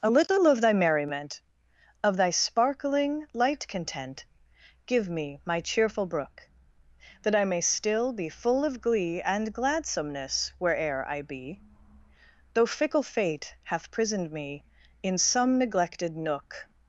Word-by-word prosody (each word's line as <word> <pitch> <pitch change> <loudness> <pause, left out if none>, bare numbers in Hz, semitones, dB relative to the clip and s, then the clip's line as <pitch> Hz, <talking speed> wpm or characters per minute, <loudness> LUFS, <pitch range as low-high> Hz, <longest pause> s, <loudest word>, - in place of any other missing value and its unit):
A 215 - +4
little 330 - +5
of 280 -6 +6
thy 230 -1 +7
merriment, 145 -6 +1 0.6
Of 205 -2 +3
thy 185 -1 +4
sparkling, 285 - +1
light 250 +4 0
content, 140 -8 -7 0.6
Give 240 -6 +1
me, 150 -4 -6
my 170 -1 -1
cheerful 215 +3 0
brook, 180 - -7 0.8
That 215 0 +2
I 205 - +5
may 180 -3 0
still 215 +8 +2
be 180 -8 -6
full 245 - 0
of 285 -5 -2
glee 190 -7 0
And 210 +3 -1
gladsomeness, 215 - -2
where'er 155 -6 -1
I 145 0 -5
be, 140 +5 -12 0.9
Though 230 0 +5
fickle 300 +4 0
fate 180 - -3
hath 170 -1 -5
prisoned 210 -7 -1
me 145 -2 -9 0.4
In 190 -1 -1
some 250 +7 +5
neglected 180 -8 -1
nook. 155 -4 -6
200 Hz, 135 wpm, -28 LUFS, 160-245 Hz, 0.9 s, thy